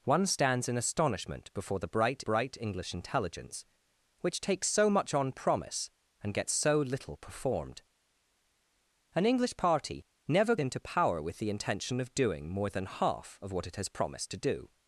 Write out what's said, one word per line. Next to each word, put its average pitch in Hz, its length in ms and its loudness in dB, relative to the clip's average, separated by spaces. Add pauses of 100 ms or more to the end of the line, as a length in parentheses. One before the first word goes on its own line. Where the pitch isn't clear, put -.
One 160 220 4
stands 127 420 2
in 120 100 0
astonishment 113 760 0
before 98 260 -2
the 95 80 -4
bright 113 360 2
bright 113 400 0
English 98 340 -4
intelligence 85 720 -4 (540)
which - 200 -2
takes - 280 0
so 214 200 4
much 202 260 2
on 135 180 2
promise - 580 -2 (320)
and 104 100 -2
gets - 200 -2
so 151 280 4
little 127 380 -4
performed. 80 640 -4 (1300)
An 175 120 4
English 247 320 2
party 151 480 0 (200)
never 214 320 4
into 131 220 -2
power 113 420 2
with 82 180 -6
the 107 100 -2
intention 104 500 -2
of 127 160 -6
doing 82 340 2
more 98 200 0
than 95 160 -4
half 95 560 -2
of 98 100 -8
what 90 160 -2
it 87 80 -10
has 98 140 -4
promised 73 420 -4
to 98 60 -8
do. 95 320 -2 (180)